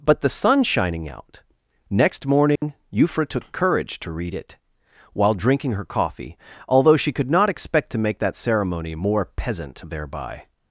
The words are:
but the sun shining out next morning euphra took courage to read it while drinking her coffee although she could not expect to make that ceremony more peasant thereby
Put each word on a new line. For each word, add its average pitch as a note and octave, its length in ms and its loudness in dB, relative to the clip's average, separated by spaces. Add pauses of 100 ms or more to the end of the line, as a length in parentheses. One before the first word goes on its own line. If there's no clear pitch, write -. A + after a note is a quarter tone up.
but - 180 4
the C3+ 80 2
sun C4 340 2
shining E2+ 460 -2
out - 340 -18 (440)
next B2+ 380 2
morning D3 480 2 (180)
euphra D3+ 360 2
took - 240 -8
courage E3+ 480 -2
to - 120 -10
read E2+ 220 -6
it - 240 -12 (560)
while G#2 220 2
drinking B2 380 0
her G2 120 -4
coffee D#2+ 520 -6 (300)
although C#3 300 6
she - 140 -2
could C3 180 -4
not F#3 200 2
expect - 420 -2
to A#2 80 -2
make G#2+ 180 0
that G2 180 -2
ceremony F2+ 600 -2
more G2 300 0 (100)
peasant E2 520 -6
thereby D2 580 -10 (240)